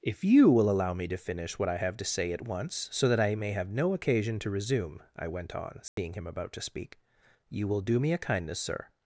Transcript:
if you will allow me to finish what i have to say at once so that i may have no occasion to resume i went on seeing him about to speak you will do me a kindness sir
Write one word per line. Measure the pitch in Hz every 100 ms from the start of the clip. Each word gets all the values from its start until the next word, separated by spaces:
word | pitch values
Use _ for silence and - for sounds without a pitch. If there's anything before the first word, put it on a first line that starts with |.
if | - 104
you | 185 269 240
will | 117 104
allow | 98 92
me | 90 87
to | 90
finish | - 87 85 -
what | 95
i | 87
have | 92 95
to |
say | 98 - 87
at | 87
once | 120 92 143 - -
so | - 127
that | 113
i | 104
may | 107 104
have | 98 92
no | 110 175
occasion | 190 - 117 107 110
to | 107
resume | 98 104 131 85 73 -
i | - 82
went | 87 82
on | 85 82 -
seeing | - - 85
him | 95
about | 85 82 87
to | -
speak | - - - - _ _ _ _ _
you | 101 101
will | 104
do | 98 117
me | 147
a | 170
kindness | - 101 80 -
sir | - - - _